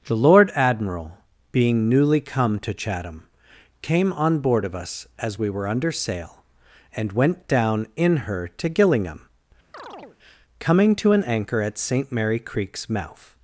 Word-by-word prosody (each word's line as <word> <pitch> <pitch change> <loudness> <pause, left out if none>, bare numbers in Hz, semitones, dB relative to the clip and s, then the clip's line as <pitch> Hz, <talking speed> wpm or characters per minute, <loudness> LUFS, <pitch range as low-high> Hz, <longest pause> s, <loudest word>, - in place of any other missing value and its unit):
The 115 - -2
Lord 185 - +8
Admiral, 105 - -1 0.4
being 120 -3 +2
newly 145 +5 +4
come 125 -6 -1
to 110 +1 -5
Chatham, 90 -6 -8 0.6
came 180 +5 +1
on 160 0 +1
board 120 -7 +1
of 95 -2 -7
us 90 -1 -8
as 110 -2 -6
we 105 -2 -2
were 100 0 -5
under 125 +10 -1
sail 85 - -6 0.5
and 110 -2 -4
went 150 - 0
down 110 -5 +1
in 170 -1 +3
her 100 -7 -6
to 165 - -2
Gillingham, 135 - +1 1.4
coming 195 +7 +4
to 210 0 +2
an 205 -2 +3
anchor 110 0 -2
at 105 0 -5
Saint 130 +4 -2
Mary 110 -1 -1
Creek's 105 -3 -7
mouth. 100 -7 -8
115 Hz, 150 wpm, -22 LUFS, 105-150 Hz, 1.4 s, Lord